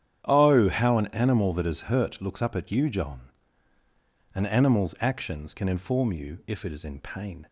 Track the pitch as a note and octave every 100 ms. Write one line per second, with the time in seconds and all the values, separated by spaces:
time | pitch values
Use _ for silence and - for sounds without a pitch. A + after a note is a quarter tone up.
0 | _ _ - C#3 D3 C3+ G2 G#2+ B2 A#2
1 | G#2+ G#2+ B2 A#2+ G2 F2 E2+ E2+ - B2+
2 | G2+ - F#2+ - A#2 F#2+ - G#2+ D3 G2+
3 | D2 C2 B1+ _ _ _ _ _ _ _
4 | _ _ _ F#2+ G2+ A2 C#3 A2 F2+ -
5 | B2 B2+ - D2+ D2+ - F#2+ F#2 - B2+
6 | B2 E2 C#2+ D#2 - G#2 F#2 D2+ D#2 C#2+
7 | - F#2+ G2+ D#2 D2+